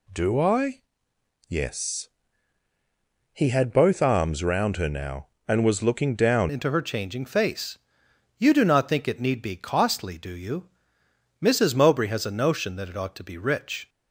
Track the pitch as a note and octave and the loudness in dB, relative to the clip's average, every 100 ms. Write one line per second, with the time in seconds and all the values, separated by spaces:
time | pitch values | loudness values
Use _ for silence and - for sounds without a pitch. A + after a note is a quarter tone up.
0 | _ - F2+ A#2+ F3 A#3 C#4 B3+ _ _ | _ -2 0 2 2 0 -2 -6 _ _
1 | _ _ _ _ _ E2 C2+ - - - | _ _ _ _ _ -4 -4 -6 -8 -8
2 | - _ _ _ _ _ _ _ _ _ | -12 _ _ _ _ _ _ _ _ _
3 | _ _ _ - C#3+ C3 B2+ B2+ F3 F#3 | _ _ _ -2 0 2 2 4 4 4
4 | C#3 G2+ D#2+ D2+ F2 F#2 G#2+ F#2 D#2+ C#2+ | 2 2 0 0 -2 0 -2 -2 -2 -4
5 | C#2 C2+ - _ - A2 A2+ G2+ A2 A#2+ | -6 -10 -14 _ -2 2 2 2 0 0
6 | C#3+ A2 A2+ A#2+ E2+ C3+ D3 D#3+ - A2+ | -2 2 2 4 0 -2 -2 -2 -4 -6
7 | G2 A#2+ C3 G#3 G#3 - - - _ _ | -6 -8 -2 -2 -2 -4 -12 -14 _ _
8 | _ _ _ _ B3+ D4 G3 C#3+ C3+ D3+ | _ _ _ _ 4 6 6 4 4 -2
9 | C3+ A2+ C3 B2 G#2+ F2+ - D3 A#3 - | -2 -2 -2 -2 -6 -10 -4 0 0 -2
10 | G2 E2+ F#2 F2 F#2+ D#3+ - _ _ _ | -8 -12 -12 -10 -8 -8 -10 _ _ _
11 | _ _ _ _ G3 C4 G3 B2 D3+ C3 | _ _ _ _ 0 4 2 6 6 6
12 | G#2 A2 G#2+ G#2 D3 D#3 G2+ F#2 F#2+ G2 | -2 -2 -4 -2 -2 -2 -6 -8 -10 -8
13 | F#2+ - F2+ E2+ A2 D3 - - - _ | -8 -10 -14 -8 -4 -4 -6 -12 -12 _
14 | _ | _